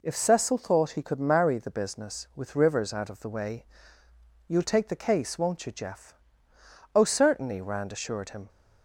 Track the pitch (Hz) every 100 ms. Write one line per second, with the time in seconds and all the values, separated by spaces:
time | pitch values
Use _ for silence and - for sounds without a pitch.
0 | 160 - - 226 - 247 - 170 156 -
1 | - 135 139 160 175 120 - 107 98 -
2 | 107 - - - 127 143 156 143 101 107
3 | 104 95 110 110 104 117 - - - -
4 | _ - - _ _ 170 175 220 214 180
5 | - 196 117 - 170 175 - - 98 95
6 | - _ _ _ _ _ - - - 214
7 | 220 - 294 285 131 98 92 101 101 101
8 | - 107 98 107 95 _ _ _